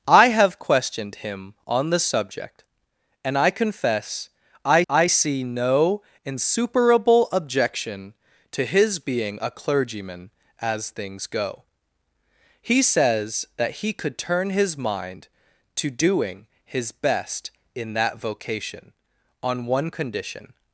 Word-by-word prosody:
I 235 - +10
have 210 -5 +4
questioned 110 -5 0
him 100 -2 -10
on 135 +7 0
the 175 - +3
subject, 105 - -2 0.6
and 135 +1 -1
I 175 +6 +5
confess 195 - -2 0.4
I 165 - +7
I 165 - +5
see 145 -6 +3
no 130 +11 +2 0.2
insuperable 235 - +4
objection 125 - -2 0.4
to - - -1
his 200 -1 +3
being 115 -7 -4
a - - -2
clergyman, 105 -11 -4 0.3
as 110 -1 -3
things 95 -3 -8
go. - - -5 1.0
He 245 +3 +4
says 110 - +3
that 120 - -3
he 215 0 -1
could 150 - -6
turn 175 +8 -1
his 195 -6 0
mind 95 -6 -6 0.5
to 150 - -1
doing 120 - 0 0.2
his 120 -4 -5
best - - -2 0.2
in 115 -3 -7
that 110 - 0
vocation, 110 -1 -7 0.5
on 125 -1 -3
one 135 +6 0
condition. 135 -11 -7
130 Hz, 120 wpm, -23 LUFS, 110-180 Hz, 1.0 s, I